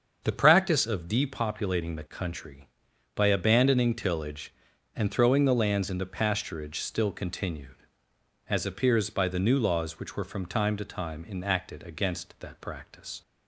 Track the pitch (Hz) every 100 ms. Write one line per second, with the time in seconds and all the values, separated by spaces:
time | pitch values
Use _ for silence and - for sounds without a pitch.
0 | _ _ - - 147 175 185 156 123 98
1 | 85 113 143 - 110 - 98 90 82 78
2 | 73 - 87 82 76 69 - _ _ _
3 | _ - 104 98 107 117 135 127 120 113
4 | 95 80 76 73 - _ _ _ _ -
5 | 101 - 120 139 139 123 104 101 95 92
6 | 92 - 110 101 - 82 76 - - -
7 | 107 98 92 - 92 78 67 - _ _
8 | _ _ _ _ - 98 98 90 127 117
9 | 101 - 92 90 101 135 104 85 82 -
10 | 98 - 92 101 90 117 104 104 101 -
11 | 85 78 82 95 98 92 - 78 85 78
12 | 98 87 - - 76 - - 71 - -
13 | - - _ _